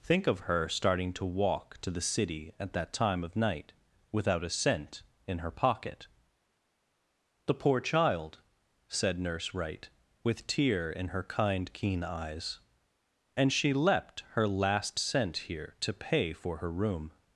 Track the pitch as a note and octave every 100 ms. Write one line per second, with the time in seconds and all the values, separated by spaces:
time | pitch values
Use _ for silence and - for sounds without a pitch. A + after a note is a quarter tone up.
0 | - F3+ G3 F#2+ - E2+ E2 - G2+ F#2
1 | F2+ F2+ F#2 F#2 G2 D2+ - - - F2
2 | - - F#2+ D#2+ D#2 - G2 F2+ D#2+ -
3 | A2 F2+ E2+ A2 A2+ D#2+ - _ _ _
4 | _ G#2+ G2+ F2+ E2+ - D3 F#2+ D2 -
5 | - _ - F2 E2 - C3 A#2 - -
6 | - _ _ _ _ _ _ _ _ _
7 | _ _ _ _ - C3+ D3 B2+ - D#3+
8 | D#3+ F2+ D#2 - _ _ _ _ _ -
9 | G2+ F2+ F2 E2+ - F#2 D#2+ - - _
10 | _ _ A#2 A2 - - C#3 F#2+ E2 F2
11 | F2+ F#2 - - G#2+ F#2+ F#2 - G#2 F#2
12 | E2+ E2+ D#2+ D#2+ - - _ _ _ _
13 | _ _ _ - C3+ - D3 C3+ E3+ E3+
14 | - - - - G#2+ G2 G2 G2+ - -
15 | - C#3+ G2+ D#2 - D#2+ D2+ _ - -
16 | - D#3+ F2 E2 F2+ E2 F2 E2+ G#2+ F2
17 | D#2 _ _